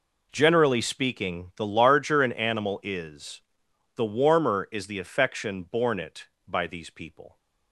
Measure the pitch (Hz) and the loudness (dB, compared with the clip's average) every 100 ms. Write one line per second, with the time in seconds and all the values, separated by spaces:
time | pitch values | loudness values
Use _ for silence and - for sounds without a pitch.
0 | _ _ _ - 151 170 147 120 - - | _ _ _ 2 4 6 4 2 -2 -4
1 | 131 - 95 87 90 - 107 104 123 147 | -4 -4 -8 -8 -14 -8 -2 4 6 6
2 | 139 151 127 107 113 110 104 98 104 92 | 2 0 0 -2 -2 -2 -4 -4 -6 -8
3 | 80 73 - - _ _ _ _ _ - | -8 -14 -18 -20 _ _ _ _ _ -6
4 | 113 107 143 165 139 101 - 107 98 101 | -4 2 4 4 2 -2 -4 -10 -8 -10
5 | 87 - 131 - 110 95 87 117 120 101 | -6 0 0 -2 -8 -8 -8 -2 -2 -2
6 | 78 - - _ - 90 85 90 78 - | -8 -14 -20 _ -6 -4 -4 -8 -16 -16
7 | 78 _ - _ _ _ _ | -18 _ -20 _ _ _ _